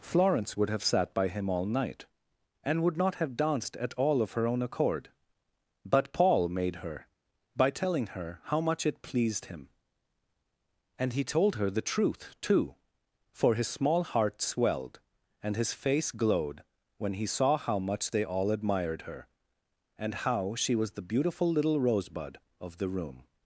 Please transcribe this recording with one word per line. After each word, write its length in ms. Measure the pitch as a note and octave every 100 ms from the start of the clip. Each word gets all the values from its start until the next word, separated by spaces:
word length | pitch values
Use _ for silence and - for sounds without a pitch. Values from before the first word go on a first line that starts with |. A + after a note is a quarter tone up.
Florence 560 | - F3 F#3+ D3 G2+ -
would 120 | G#2
have 140 | G#2+
sat 300 | - G#2+ F2+
by 140 | - F#2+
him 220 | G2 G2
all 160 | F2+
night, 420 | F#2+ B2 G#2+ - - _ _ _ _ _
and 180 | - E3
would 160 | E3+ D#3+
not 180 | F#3
have 220 | - D3+ A#2+
danced 400 | D3+ C#3 - -
at 160 | B2+
all 280 | - C#3+ C#3
of 100 | G#2+
her 140 | A#2 A#2
own 140 | B2
accord, 480 | B2 - C3+ D#2 - _ _ _ _ _ _ _
but 260 | G2 C3+ C3+
Paul 380 | - F#3 B2 F2
made 280 | F2+ F2+ F2
her, 300 | F2 D2+ - _ _ _ _
by 140 | - C3
telling 380 | C#3 F#3 E3 G#2+
her 320 | G2 E2 F2
how 140 | - D#3
much 260 | E3 D#3+
it 180 | D#3 -
pleased 420 | - B2 A#2 G#2+
him. 260 | - E2 C2+ _ _ _ _ _ _ _ _ _ _ _ _ -
And 140 | B2+
he 120 | A#2+
told 320 | C3+ D#3 G3+ A#2+
her 140 | G2+
the 180 | G2+ -
truth, 480 | - F#3+ - - -
too; 360 | - G3 D#2+ - _ _ _ _ _
for 240 | - C3 A2+
his 100 | A#2
small 380 | - C#3 E3+
heart 360 | F3 A#2 G#2+ -
swelled, 600 | - - A#2 D2 B1+ - _ _ _ _
and 140 | G#2+ G#2
his 180 | A#2
face 380 | - C3+ C#3+ -
glowed, 520 | A2 A2 F#2 D2+ D2 - _ _ _
when 160 | G2+
he 120 | G2 G#2+
saw 300 | - C3+ D3
how 220 | - G#2
much 320 | F#2+ G#2 -
they 140 | G#2+
all 260 | F2+ F#2 G2
admired 520 | G#2+ G#2 G2 E2+ D#2+
her, 240 | - C#2+ - _ _ _ _ _ _ -
and 300 | A2 A2 C3
how 260 | A#2 F#2+
she 200 | A#2 -
was 160 | A2+ A2
the 160 | - F2+
beautiful 420 | A2+ E3 - F3
little 300 | D#3+ D3+ D3+
rosebud 560 | B2 G#2+ F#2 E2+ C#2+ C2+ _ _
of 160 | F2+ E2
the 120 | F#2+
room. 360 | F#2+ D#2 B1+ B1+ _